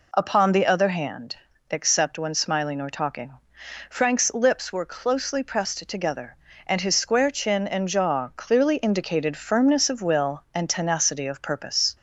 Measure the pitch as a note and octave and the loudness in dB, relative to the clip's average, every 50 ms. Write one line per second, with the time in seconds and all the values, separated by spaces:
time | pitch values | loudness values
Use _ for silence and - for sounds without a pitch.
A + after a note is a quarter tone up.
0 | _ _ - G3 F#3+ - - G#3 G3 G3 F#3+ G3 F#3+ - F#3 F3 G3 G3 F3+ E3+ | _ _ 0 0 0 4 4 4 6 6 4 4 4 4 4 4 4 2 2 -2
1 | D3 B2 G2 B2 A#2+ - - - _ _ _ _ _ _ E3 D#3 - - - - | -4 -4 -6 -10 -12 -14 -14 -16 _ _ _ _ _ _ -8 -2 0 0 2 2
2 | D#3 D3 - D#3+ D#3+ D#3 D#3 - - - D#3 D3+ D3+ D3 C#3+ C#3 C#3 C#3 - - | 2 0 0 -6 -6 -4 -4 -4 -2 0 -2 -2 0 -2 -4 -4 -6 -8 -4 -4
3 | D#3 C#3+ - - A#2+ C#3 C3+ - _ _ _ - - - - - - - - - | -4 -4 -4 -8 -14 -14 -16 -20 _ _ _ -20 -18 -16 -16 -16 -18 -14 0 0
4 | B3+ B3 B3 A#3+ - - - A#3+ A#3 C4 A#3+ - - - - F#3 E3+ - - - | 2 2 4 2 0 0 0 4 4 4 4 2 -6 -8 -6 -6 -6 -6 -10 -4
5 | - A#3+ B3+ C4+ - - - C#4 C4 - - A3 F#3+ - - - E3 - - G3 | -2 0 0 0 -2 -4 -4 -4 -6 -2 -2 -2 -2 -2 -6 -8 -8 -8 -6 -2
6 | F3+ D#3+ C#3+ - B2 - - _ _ - - - - - F#3+ F#3 F#3 G3 F#3+ - | -2 -2 -2 -4 -10 -14 -18 _ _ -20 -20 -18 -4 -2 -2 0 0 0 0 0
7 | - - A3+ A#3+ C4+ C#4+ C#4 - - G#3+ G3+ G3 G3 - - F#3+ F#3+ F3+ F3 G3 | 0 2 2 4 4 2 0 -2 -2 0 0 0 0 -2 -2 -2 -2 0 0 2
8 | F#3 E3+ D3 C3+ B2+ B2 - - - - A3+ B3 C#4 D4+ D4+ - - G#3+ G3+ F#3 | 2 2 0 0 -2 -4 -10 -16 -2 2 4 4 4 4 2 2 2 0 0 0
9 | E3 - F3 D#3+ D3 D#3 D3 - - - G#3+ A#3 B3+ C#4 D4 C#4+ - - C4 A3+ | -2 -2 -2 0 0 -2 -4 -6 -4 0 2 4 6 6 4 4 2 0 -2 -2
10 | G3 E3+ D#3+ D3 C#3+ C#3 C#3+ D3 _ _ _ F3 E3+ D#3 - F#3 E3+ E3+ E3 D#3+ | 0 2 2 2 2 0 -4 -8 _ _ _ -4 -2 -2 -2 -2 0 0 0 0
11 | - - D3+ C#3+ C#3 C3+ C#3 - - - D3 - - B2+ - - - - - _ | 0 -2 -2 -2 -6 -8 -8 -8 -6 -6 -6 -6 -6 -4 -2 -2 -2 -2 -2 _